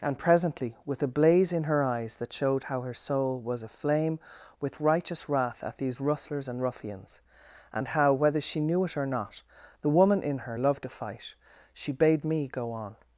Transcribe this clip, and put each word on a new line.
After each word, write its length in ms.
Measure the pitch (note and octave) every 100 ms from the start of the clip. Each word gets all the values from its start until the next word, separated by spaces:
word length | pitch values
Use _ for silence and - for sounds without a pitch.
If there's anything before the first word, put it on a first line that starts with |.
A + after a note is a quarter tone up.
And 160 | D3 C3
presently, 580 | F3 E3+ E3+ - A#2+ -
with 180 | - C3+
a 40 | C3+
blaze 460 | C3+ D#3 F3 F3+
in 120 | E3+
her 180 | D3+ D3
eyes 340 | C3+ A#2+ A2+ -
that 160 | A#2+
showed 300 | - C#3 C3+
how 180 | - C3
her 120 | B2+
soul 460 | A#2+ - C#3 C3 C3
was 220 | A#2 B2
aflame 580 | A2 - D3 D3+ D#3+ D#3+ - - - _
with 220 | C#3 -
righteous 480 | D3+ E3 - E3+ -
wrath 340 | C#3+ B2 -
at 140 | - -
these 240 | C3 B2
rustlers 460 | C#3 D3 - C#3+ C3+
and 140 | B2
ruffians, 600 | B2+ - G#2+ F#2+ G2 - _ - - - -
and 180 | - C3+
how, 220 | D#3+ C#3+
whether 300 | C3+ D3+ D3+
she 180 | - D#3+
knew 240 | D3+ F3+
it 140 | F#3 D3+
or 80 |
not, 380 | C3+ B2+ G#2 - _ - - _
the 80 | D3+
woman 340 | D#3 F#3+ G3+
in 160 | D3 C3+
her 180 | B2
loved 300 | A#2 C3+ C#3
a 40 | B2+
fight, 460 | - A2 A2+ - - _ - -
she 180 | - -
bade 320 | C3+ D#3 D#3
me 240 | D#3 D#3+ C3+
go 240 | C3 A#2+
on. 240 | A2+ G#2 G#2+ _